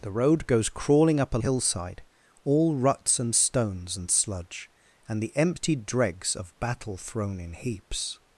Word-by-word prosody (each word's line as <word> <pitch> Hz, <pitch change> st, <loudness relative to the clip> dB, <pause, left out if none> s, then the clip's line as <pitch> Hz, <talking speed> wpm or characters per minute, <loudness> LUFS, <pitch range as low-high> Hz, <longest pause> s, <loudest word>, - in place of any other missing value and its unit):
The 105 Hz, -, -10 dB
road 145 Hz, +9 st, +2 dB
goes 115 Hz, -6 st, +2 dB
crawling 150 Hz, +1 st, +4 dB
up 130 Hz, -2 st, -1 dB
a 115 Hz, -, -1 dB
hillside, 115 Hz, -7 st, -1 dB, 0.4 s
All 155 Hz, +3 st, +3 dB
ruts 135 Hz, +1 st, +3 dB
and 115 Hz, -3 st, -2 dB
stones 95 Hz, -8 st, +2 dB
and 90 Hz, -1 st, -11 dB
sludge, 90 Hz, -4 st, 0 dB, 0.4 s
and 110 Hz, -1 st, -5 dB
the 110 Hz, -, -6 dB
emptied 155 Hz, -5 st, 0 dB
dregs 105 Hz, -6 st, -1 dB
Of 85 Hz, -1 st, -14 dB
battle 120 Hz, -4 st, -6 dB
thrown 100 Hz, 0 st, -7 dB
in 85 Hz, -1 st, -12 dB
heaps. 105 Hz, +3 st, -6 dB
115 Hz, 160 wpm, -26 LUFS, 95-135 Hz, 0.4 s, crawling